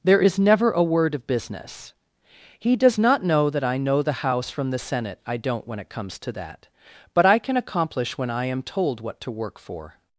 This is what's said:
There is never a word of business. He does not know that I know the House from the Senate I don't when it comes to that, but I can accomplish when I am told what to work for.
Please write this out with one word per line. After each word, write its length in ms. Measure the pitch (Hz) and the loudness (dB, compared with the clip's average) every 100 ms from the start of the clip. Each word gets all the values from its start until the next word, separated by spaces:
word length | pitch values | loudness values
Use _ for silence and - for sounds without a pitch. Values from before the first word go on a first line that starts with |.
There 180 | - 196 | 4 6
is 180 | 185 196 | 4 4
never 320 | 196 208 233 | 4 4 4
a 120 | - | 2
word 300 | 170 165 160 | 2 2 0
of 140 | 139 - | -2 -2
business. 640 | 123 - 92 - - - _ _ _ _ - - _ | -4 -4 -12 -12 -16 -20 _ _ _ _ -20 -20 _
He 180 | 233 240 | 0 4
does 220 | 254 214 | 4 6
not 260 | 226 269 | 2 2
know 260 | 180 156 147 | 4 2 2
that 140 | 143 | 0
I 140 | 127 131 | -2 -2
know 240 | 135 139 | 2 2
the 220 | 147 131 | 0 -2
House 260 | 139 123 123 | -2 -2 -2
from 220 | - 135 | -4 -4
the 80 | 127 | -4
Senate 400 | - 127 110 92 - | -4 -4 -4 -10 -8
I 100 | 120 | -6
don't 300 | 127 117 - | -4 -4 -6
when 120 | 104 | -10
it 100 | 92 | -10
comes 280 | - 98 - | -10 -10 -8
to 120 | - | -10
that, 360 | 104 82 78 _ _ - - _ | -10 -12 -14 _ _ -20 -20 _
but 120 | - 185 | 4 4
I 120 | 226 | 4
can 200 | - 254 | 2 -4
accomplish 600 | 240 180 160 - 123 - | -2 -2 -2 -2 -4 -4
when 120 | 127 | -4
I 160 | 120 127 | -2 -2
am 180 | 131 | -4
told 380 | - - 170 113 | -4 -2 -2 -2
what 180 | 110 - | -8 -8
to 100 | - | -10
work 280 | 110 110 - | -6 -8 -10
for. 400 | - 85 78 _ _ | -12 -12 -12 _ _